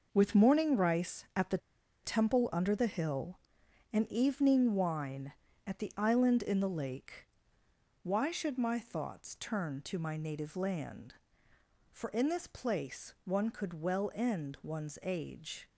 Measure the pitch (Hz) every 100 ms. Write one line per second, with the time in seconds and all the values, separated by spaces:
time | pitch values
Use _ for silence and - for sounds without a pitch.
0 | _ 196 202 202 226 302 320 240 180 170
1 | 175 - - - 185 180 _ _ _ _
2 | - - 220 254 240 170 185 208 233 -
3 | 160 135 160 - _ _ _ _ _ 214
4 | 220 226 269 262 277 269 247 196 180 156
5 | 139 135 139 - _ _ - - - -
6 | 214 240 247 240 - 196 196 170 135 131
7 | - - - _ _ _ _ _ _ _
8 | 175 202 294 339 311 254 233 233 - 165
9 | 139 - - - - 214 165 139 - 185
10 | 160 156 156 151 151 185 190 180 127 113
11 | 110 - _ _ _ _ _ _ _ -
12 | - 226 277 349 - - 247 180 135 -
13 | - _ - 196 220 - 190 165 170 185
14 | 202 - 247 - 143 139 151 156 151 -
15 | 185 180 139 127 156 - -